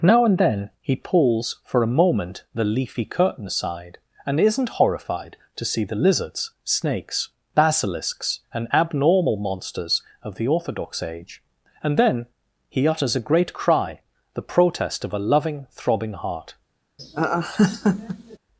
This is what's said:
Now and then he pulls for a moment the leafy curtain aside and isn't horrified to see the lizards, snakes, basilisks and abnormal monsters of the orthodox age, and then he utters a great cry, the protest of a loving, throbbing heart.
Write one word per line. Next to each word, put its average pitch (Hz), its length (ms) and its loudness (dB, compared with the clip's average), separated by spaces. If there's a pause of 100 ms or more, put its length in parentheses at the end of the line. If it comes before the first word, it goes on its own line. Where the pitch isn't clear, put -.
Now 233 240 6
and 202 120 4
then 110 340 0 (100)
he - 140 0
pulls 123 680 2
for 123 180 2
a 113 40 2
moment 120 560 2 (120)
the 113 80 0
leafy 110 420 -2
curtain 170 420 0
aside 87 540 -8 (260)
and 139 140 0
isn't 214 320 2
horrified 87 680 -2 (200)
to 120 80 -6
see - 180 -2
the 104 140 -4
lizards, 117 560 0 (100)
snakes, - 680 -4 (240)
basilisks 127 840 0 (120)
and 117 220 -4
abnormal 151 640 2
monsters 95 640 -4 (200)
of 101 140 -8
the 113 120 -2
orthodox 131 540 -4
age, 85 400 -10 (400)
and 151 160 0
then 151 280 2 (420)
he 131 180 0
utters 151 300 0
a 123 40 0
great 170 340 0
cry, 104 460 0 (340)
the - 80 -6
protest - 600 0
of 98 100 -4
a 104 40 -4
loving, 139 540 0
throbbing 110 400 -2
heart. 87 440 -8 (2000)